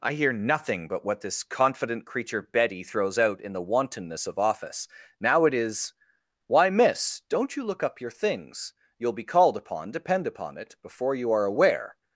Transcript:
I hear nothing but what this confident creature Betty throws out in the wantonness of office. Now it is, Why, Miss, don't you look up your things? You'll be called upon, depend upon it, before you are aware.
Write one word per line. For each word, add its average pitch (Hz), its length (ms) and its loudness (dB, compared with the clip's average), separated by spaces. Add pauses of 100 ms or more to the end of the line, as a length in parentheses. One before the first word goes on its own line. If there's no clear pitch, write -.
I 131 100 -2
hear 147 200 0
nothing 107 540 -2
but 92 180 -6
what 101 160 -2
this - 220 -6
confident 131 640 -2
creature 117 340 -6
Betty 98 400 0
throws 98 380 -2
out 107 200 2
in 101 140 -10
the 92 80 -4
wantonness 95 640 -4
of 90 140 -6
office. - 480 -2 (320)
Now 143 260 4
it 147 80 4
is, 113 400 -2 (540)
Why, 170 240 4
Miss, - 580 2
don't 220 260 -2
you 285 80 -6
look 196 200 -4
up 139 180 -4
your 120 80 -8
things? 113 640 -4 (240)
You'll 117 160 -2
be 110 100 -8
called 160 340 6
upon, 90 340 -8
depend 175 340 -2
upon 78 320 -8
it, - 240 -14
before 135 320 -4
you 123 180 -2
are 107 140 4
aware. 101 520 2 (180)